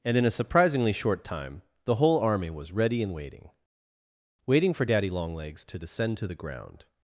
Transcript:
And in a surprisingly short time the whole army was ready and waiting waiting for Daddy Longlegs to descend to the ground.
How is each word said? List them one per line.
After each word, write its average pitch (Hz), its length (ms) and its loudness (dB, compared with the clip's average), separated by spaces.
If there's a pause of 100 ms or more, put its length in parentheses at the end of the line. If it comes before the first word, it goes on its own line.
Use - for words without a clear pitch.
And 120 140 2
in 120 80 4
a 117 60 6
surprisingly 139 640 2
short 98 300 -2
time 71 380 -10 (240)
the 120 100 2
whole 156 240 4
army 104 300 0
was 78 220 -10
ready 113 300 0
and 98 120 -4
waiting 73 380 -12 (960)
waiting 160 280 4
for 131 120 0
Daddy 104 260 2
Longlegs 82 560 -6
to - 120 -12
descend 110 400 -4
to 104 100 -6
the 90 80 -6
ground. 58 520 -12 (200)